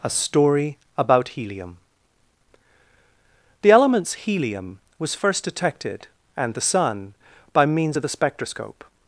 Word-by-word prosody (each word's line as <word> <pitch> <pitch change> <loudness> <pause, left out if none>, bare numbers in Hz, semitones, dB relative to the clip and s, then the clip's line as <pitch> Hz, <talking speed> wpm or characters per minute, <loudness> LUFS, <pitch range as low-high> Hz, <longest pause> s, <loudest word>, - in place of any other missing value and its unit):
A - - -3
Story 145 0 +2 0.2
about 125 -1 +3
Helium 95 -8 -11 1.9
The 205 - +5
elements 230 -4 +6
helium 105 - -5 0.2
was 160 -4 -4
first 200 -1 0
detected 175 -3 -5 0.3
and 120 -2 -3
the 125 - -9
sun 105 - 0 0.4
by 150 -3 +6
means 155 0 -1
of 150 - -2
the 150 - -5
spectroscope. - - -5
150 Hz, 120 wpm, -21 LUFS, 115-180 Hz, 1.9 s, elements